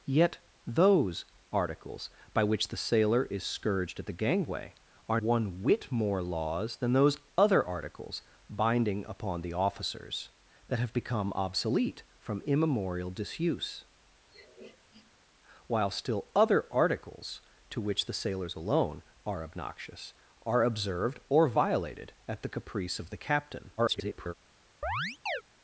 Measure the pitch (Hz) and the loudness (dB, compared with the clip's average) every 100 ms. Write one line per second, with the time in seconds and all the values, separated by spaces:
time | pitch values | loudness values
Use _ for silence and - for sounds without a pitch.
0 | - 135 170 - - _ - 120 196 190 | 2 4 4 2 -20 _ -4 4 6 6
1 | 101 87 - - _ 104 87 80 - 55 | 4 -2 -10 -20 _ 0 0 -4 -10 -10
2 | - - - 110 107 107 - - - 113 | -12 -16 -2 2 2 2 -2 -4 2 4
3 | 107 120 - 98 - - 110 98 90 - | 4 2 0 -4 -6 -4 0 0 -2 -6
4 | 92 85 110 190 139 80 50 - _ - | -8 -2 0 0 0 -6 -8 -18 _ -20
5 | - 113 110 117 104 90 107 220 - 120 | -2 0 4 2 2 0 2 2 2 0
6 | 107 95 90 85 78 85 113 - 120 131 | 2 0 0 -2 -2 -2 -4 -2 2 6
7 | 143 143 _ - 202 175 - 87 73 - | 6 2 _ 2 4 4 2 -4 -8 -10
8 | - - - - - 101 110 120 110 98 | -12 -12 -14 -20 -12 0 2 4 2 0
9 | - 101 107 87 85 85 98 - - - | -6 -6 -4 -4 -4 0 0 0 -10 -8
10 | - - - _ _ - - 117 120 123 | -10 -10 -12 _ _ -20 -4 -2 0 -2
11 | - 117 98 - 95 92 110 151 247 - | -2 -2 0 0 -2 -2 0 2 0 -4
12 | - _ - 101 - 143 160 120 95 90 | -20 _ -6 -6 0 2 2 0 0 -2
13 | 90 92 101 - 170 110 - - - _ | -4 -6 -6 -2 -2 -2 -6 -10 -20 _
14 | _ _ _ - - - 226 - _ - | _ _ _ -20 -20 -20 -20 -20 _ -20
15 | - _ _ _ - - - 113 101 - | -20 _ _ _ -20 -20 -2 0 0 -2
16 | - 104 - 190 220 185 - 123 170 117 | -2 -2 0 2 4 4 2 2 2 2
17 | - - - - - - - - 104 98 | -6 -14 -14 -16 -18 -20 -10 -4 -2 -2
18 | - - 107 95 87 82 85 151 95 78 | -4 -4 -4 -4 -4 -6 0 2 2 -2
19 | - - - 90 80 87 60 - - - | -16 -10 -6 -6 -6 -8 -8 -10 -14 -14
20 | - - _ _ 113 120 120 107 98 90 | -18 -20 _ _ 0 2 2 2 -2 0
21 | 113 139 - 147 156 113 180 139 80 62 | -2 -4 2 4 6 4 2 0 -2 -8
22 | - - - 110 - - - 104 90 - | -14 -14 -10 -6 -6 -8 -6 -4 -4 -6
23 | 87 - - 147 - - - - 117 - | -8 -10 -2 -2 -2 -14 -12 0 0 2
24 | 104 - 87 - _ _ _ _ 640 1077 | -4 -6 -8 -10 _ _ _ _ -4 -4
25 | - - 831 539 - _ | -4 -8 -6 -6 -8 _